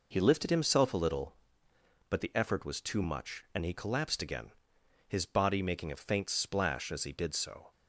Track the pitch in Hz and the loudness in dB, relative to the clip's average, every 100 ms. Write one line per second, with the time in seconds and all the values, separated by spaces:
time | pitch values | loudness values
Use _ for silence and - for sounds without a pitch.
0 | _ 92 98 160 - 170 151 139 131 95 | _ 4 6 6 4 2 4 4 4 4
1 | 82 71 69 - _ _ _ _ _ _ | 0 0 -6 -12 _ _ _ _ _ _
2 | _ 98 - 110 113 98 - 71 - 107 | _ -2 0 -2 0 0 -2 -6 -2 0
3 | 90 69 - - - - 85 87 101 127 | 0 -2 -6 -14 -6 -4 -4 -4 -2 -2
4 | 156 - 73 65 53 - _ _ _ _ | -2 -4 -4 -6 -8 -18 _ _ _ _
5 | _ 98 92 101 98 98 92 87 80 69 | _ -4 0 2 4 2 0 -2 -4 -8
6 | - 101 95 - - 98 90 64 - 78 | -2 -2 0 -4 -2 0 0 -2 -6 -6
7 | 71 69 82 - - - - _ | -6 -4 -4 -2 -6 -10 -20 _